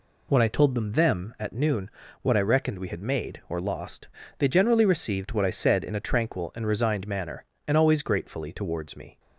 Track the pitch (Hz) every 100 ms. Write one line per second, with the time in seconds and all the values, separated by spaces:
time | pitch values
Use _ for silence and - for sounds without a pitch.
0 | _ _ _ 135 113 - 147 123 107 120
1 | 165 95 95 - 107 123 151 117 95 -
2 | - - - 110 98 131 - 95 92 87
3 | 104 135 - - - 87 95 80 90 -
4 | - - - _ 139 175 214 226 208 175
5 | - 98 92 107 95 - - 98 - 104
6 | - 123 113 92 85 - 110 107 113 104
7 | 101 98 82 69 _ _ - 151 160 156
8 | - 98 - 80 78 - 92 82 78 -
9 | 90 _ _